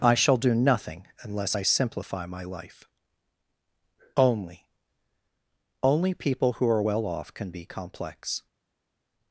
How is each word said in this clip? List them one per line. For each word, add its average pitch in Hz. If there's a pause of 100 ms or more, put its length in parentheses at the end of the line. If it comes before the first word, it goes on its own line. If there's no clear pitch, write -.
I 120
shall 131
do 120
nothing 113 (160)
unless 101
I 101
simplify 95
my 90
life. 90 (1300)
Only 107 (1120)
Only 165
people 131
who 123
are 110
well 107
off 82
can 95
be 85
complex. - (880)